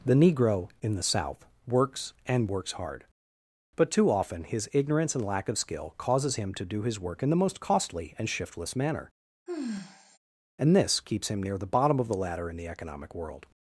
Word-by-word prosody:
The 125 -2 +5
Negro 125 - +6
in 110 -2 -1
the 90 - -6
South - - 0 0.2
works 130 +3 +1
and 125 -5 +1
works 95 -2 -3
hard; - - -9 0.7
but 165 -1 +4
too 215 +3 +5
often 85 -2 0
his 110 +3 -4
ignorance 150 +2 +2
and 130 -4 -2
lack 100 -1 -3
of - - -1
skill 75 +2 -4
causes 130 +1 +1
him 100 -3 -5
to 100 - -6
do 105 +3 -5
his 120 -3 -2
work 90 +1 -8
in 135 - +1
the 170 +4 +4
most 190 -1 0
costly - - -1
and - - -3
shiftless - - -5
manner, - - -2 1.5
and 155 +7 +6
this 195 - +5
keeps 110 -2 -3
him 105 -2 -3
near 95 0 -3
the 95 -1 -8
bottom 140 +2 +5
of 125 - 0
the - - 0
ladder 85 -2 -4
in 85 - -10
the 85 0 -9
economic 75 -4 -11
world. - - -10
110 Hz, 200 wpm, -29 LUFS, 95-140 Hz, 1.5 s, Negro